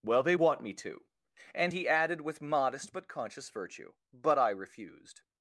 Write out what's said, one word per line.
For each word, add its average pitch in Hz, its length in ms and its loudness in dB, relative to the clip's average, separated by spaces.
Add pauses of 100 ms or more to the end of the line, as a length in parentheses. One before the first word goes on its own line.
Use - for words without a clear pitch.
"Well, 120 200 4
they 170 120 4
want 165 280 4
me 107 140 -8
to!" - 300 -12 (500)
and 175 180 0
he 175 180 -4
added 160 320 2
with 151 200 -8
modest 139 520 0
but - 140 -12
conscious 127 440 -10
virtue, - 420 -12 (200)
"but 139 260 2
I 120 120 4
refused." 95 720 -12 (180)